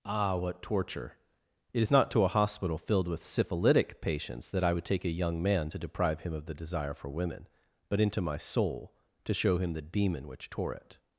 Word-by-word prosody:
Ah, 100 -3 0
what 90 0 -3
torture! - - -3 0.6
It 115 -2 +3
is 110 - +2
not 140 -1 +7
to - - +5
a - - +5
hospital 105 -5 +1
filled 95 0 +1
with 85 -1 -3
syphilitic - - +3
patients 65 -6 -4
that 95 - -1
I 85 -1 +5
would 85 0 -1
take 95 -2 -1
a 90 - 0
young 85 0 -1
man 90 -6 +2
to - - -7
deprive 80 0 -1
him 85 0 -5
of 75 -1 -6
the 80 - -6
desire 80 -2 -4
for 70 - -11
women, 85 +5 -4 0.4
but 100 +1 +2
into 105 -2 +2
my 75 -4 -2
soul, - - -2 0.3
to - - -1
show 90 - +3
him 90 -2 -1
the 80 - -5
demon 85 -2 -1
which 65 - -11
tore - - -3
it. - - -16
85 Hz, 215 wpm, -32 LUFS, 80-95 Hz, 0.6 s, not